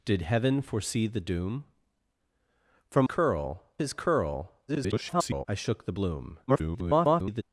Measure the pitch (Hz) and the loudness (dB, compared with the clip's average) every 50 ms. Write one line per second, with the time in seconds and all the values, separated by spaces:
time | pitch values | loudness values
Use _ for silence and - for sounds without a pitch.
0 | _ - 104 90 82 78 113 113 117 131 135 139 131 - - 110 - - - 117 | _ 0 0 0 2 0 0 2 2 2 2 0 -2 -2 -4 -4 -4 -2 0 0
1 | 110 107 113 107 85 98 90 87 90 95 113 139 143 _ _ _ _ _ _ _ | 0 0 -2 -4 -2 -2 -2 -2 -2 -2 -4 -6 -8 _ _ _ _ _ _ _
2 | _ _ _ _ _ _ _ _ _ _ _ _ _ _ _ _ _ _ - 143 | _ _ _ _ _ _ _ _ _ _ _ _ _ _ _ _ _ _ 4 4
3 | 131 - - - 170 135 98 76 71 67 76 - _ _ _ - 160 131 - - | 4 4 4 2 2 2 2 0 -2 -4 -6 -10 _ _ _ -6 -6 -6 -6 -2
4 | - 175 165 131 87 76 71 67 87 - _ _ _ - 143 151 127 - - - | 0 2 2 4 2 0 -2 -4 -8 -10 _ _ _ -4 -4 -2 0 0 -2 -2
5 | - - - 139 - - - 135 135 - 104 - - - 110 - - - 90 98 | -2 0 0 0 0 2 -2 -4 -2 -4 -4 -2 -2 -2 -2 -2 -4 -6 -2 -2
6 | 98 90 80 69 60 - 85 - _ - 131 - 80 80 82 - 87 87 143 160 | -2 -2 -2 -4 -8 -10 -14 -12 _ 2 2 2 2 -2 -2 -2 0 2 2 4
7 | 170 151 160 170 95 104 104 117 - _ | 4 4 4 2 0 -2 -4 -6 -8 _